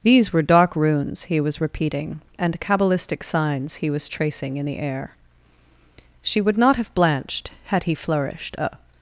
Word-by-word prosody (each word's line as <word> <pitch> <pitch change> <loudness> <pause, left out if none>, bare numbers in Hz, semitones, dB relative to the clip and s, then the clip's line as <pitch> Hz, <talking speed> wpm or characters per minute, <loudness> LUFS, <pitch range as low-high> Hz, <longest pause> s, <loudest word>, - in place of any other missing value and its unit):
These 235 -3 +6
were 165 - +4
dark 170 +3 +6
Runes 155 -2 0
he 165 -4 0
was 150 +1 -2
repeating 155 0 -3 0.2
and 175 -1 -1
cabalistic 195 -3 +1
signs 150 -3 -1
he 155 - -3
was 145 0 -2
tracing 140 -3 -3
in 145 - -4
the 145 -1 -5
air. 135 -2 -5 1.1
She 215 - +2
would 210 +1 +2
not 255 +3 +6
have 235 -3 -5
blanched 160 -7 +1
had 185 -3 0
he 165 -3 -1
flourished 150 -2 -4
a - - -2
160 Hz, 165 wpm, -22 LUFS, 145-185 Hz, 1.1 s, These